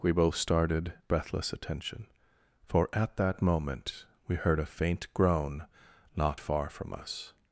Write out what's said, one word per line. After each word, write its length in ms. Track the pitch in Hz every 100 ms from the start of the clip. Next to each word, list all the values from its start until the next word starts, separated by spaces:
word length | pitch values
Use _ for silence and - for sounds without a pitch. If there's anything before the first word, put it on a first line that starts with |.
We 100 | 90
both 240 | 85 82
started 580 | - - 82 82 80 85 - _
breathless 440 | 82 - 90 -
attention, 540 | - - 76 - - 110 _ _ _ _ _
for 240 | - 87 -
at 240 | 107 - -
that 240 | 95 -
moment 640 | 92 82 73 64 - - - _ -
we 100 | 87
heard 220 | 87 78
a 40 |
faint 480 | 76 - 82 87 -
groan 540 | - 92 82 73 71 - _ - - _
not 260 | - 76 71
far 300 | - 73 73
from 240 | - 82
us. 400 | 50 - - - _ _